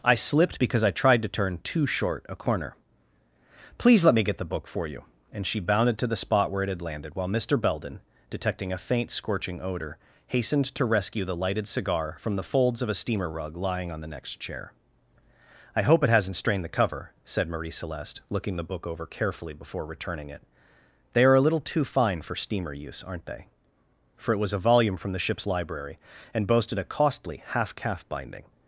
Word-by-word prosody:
I 125 0 +7
slipped 155 +8 +7
because 120 -3 +2
I 100 - +5
tried 125 +2 +5
to 105 - -2
turn 95 -4 -2
too 160 -3 +2
short - - -1
a - - -9
corner. - - -3 1.0
Please 230 -7 +8
let 165 - +8
me 110 - +5
get - - -1
the - - -5
book - - -6
for - - -4
you," - - -10 0.3
and 100 - -6
she 110 +5 0
bounded 105 +4 +2
to 125 - +1
the 115 - -1
spot 100 -1 +2
where 100 0 -1
it 100 - -2
had 95 -3 -5
landed, 75 -2 -8
while 95 -1 -2
Mister 110 +3 +1
Belden, - - -2 0.3
detecting 95 -2 -3
a 90 - -3
faint 120 +5 -2
scorching 95 -4 -2
odor, 90 -5 -6 0.3
hastened 125 +4 +3
to 135 0 -1
rescue 110 -3 +1
the 90 -1 -4
lighted 95 +4 -2
cigar 80 -6 -1
from 105 -3 -3
the 95 - -4
folds 125 -3 +2
of 125 - -2
a 105 - 0
steamer 95 -3 +1
rug 80 0 -8
lying 90 -1 -3
on 80 - -8
the 80 - -10
next 75 -4 -8
chair. - - -8 1.0
"I - - +3
hope 160 0 +5
it 115 -3 +5
hasn't 95 -5 +3
strained 100 0 0
the 85 - -8
cover," - - -1
said - - 0
Marie 80 0 -6
Celeste, 80 -3 -2
looking 100 - -4
the 85 - -4
book 90 0 -8
over 80 0 -6
carefully 80 0 -5
before 75 - -9
returning 75 -4 -8
it. 75 - -14 0.7
"They 120 +1 +6
are 135 0 +9
a 135 - +8
little 155 +2 +3
too 150 +2 0
fine 115 - +1
for - - -8
steamer 90 -8 -3
use, 70 +1 -5
aren't - - -10
they?" - - -11 0.7
for 115 - 0
it 105 - -1
was 105 -1 0
a 100 - 0
volume 115 -2 +5
from 95 +3 -6
the 95 - -4
ship's - - 0
library, - - -4 0.4
and 110 -2 0
boasted 115 0 +2
a 95 - -1
costly 150 +3 0
half - - -2
calf - - -6
binding. - - -9
100 Hz, 210 wpm, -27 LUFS, 85-120 Hz, 1.0 s, are